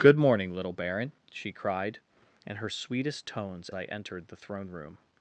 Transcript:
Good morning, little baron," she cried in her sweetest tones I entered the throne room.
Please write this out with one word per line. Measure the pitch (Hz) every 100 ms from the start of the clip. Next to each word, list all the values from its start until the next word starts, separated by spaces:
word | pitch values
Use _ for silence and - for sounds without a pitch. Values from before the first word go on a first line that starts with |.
Good | 143 147
morning, | 143 110 95
little | 90 92
baron," | 90 87 95 127 - _
she | - 104
cried | - 104 92 101 117 _ _ - _ -
in |
her | 107 110
sweetest | - - 123 143 - -
tones | - 98 90 82
I | 95 90
entered | 104 98 92 85
the | 90
throne | - 101 95
room. | 87 76 95 _ _